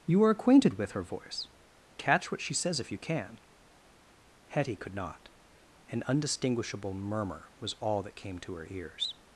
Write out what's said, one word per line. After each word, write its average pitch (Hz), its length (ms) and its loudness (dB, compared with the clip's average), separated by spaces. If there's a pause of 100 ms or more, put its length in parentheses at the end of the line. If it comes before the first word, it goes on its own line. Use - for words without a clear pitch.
"You 185 180 6
are 220 80 6
acquainted 220 460 8
with 104 140 -2
her 98 120 -4
voice; - 440 -10 (500)
catch - 340 2
what - 100 -6
she - 120 -6
says 170 260 -2
if 113 120 -6
you 104 60 -6
can." 101 420 -6 (1080)
Hetty 135 280 -2
could 95 200 -12
not; 87 340 -10 (600)
an 117 180 -4
undistinguishable 123 840 -2
murmur 98 680 -4
was 110 200 -8
all 107 240 0
that 104 120 -14
came 92 240 -10
to 95 160 -10
her 82 120 -10
ears. 90 460 -6 (220)